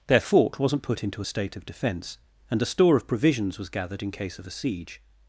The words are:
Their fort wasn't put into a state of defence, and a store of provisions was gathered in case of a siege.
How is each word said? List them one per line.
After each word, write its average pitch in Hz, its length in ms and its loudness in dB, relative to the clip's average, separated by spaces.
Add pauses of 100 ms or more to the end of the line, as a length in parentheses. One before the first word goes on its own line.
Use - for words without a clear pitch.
Their 127 120 6
fort - 400 4
wasn't 139 220 2
put - 220 -4
into 101 180 -6
a 101 40 -6
state - 320 -6
of 95 100 -14
defence, - 520 -6 (320)
and 113 120 0
a 120 40 2
store 175 300 6
of - 120 0
provisions 117 500 0
was 95 120 -10
gathered 95 320 -6
in 101 100 -4
case 92 260 -8
of 95 80 -16
a 92 60 -12
siege. 90 500 -6 (260)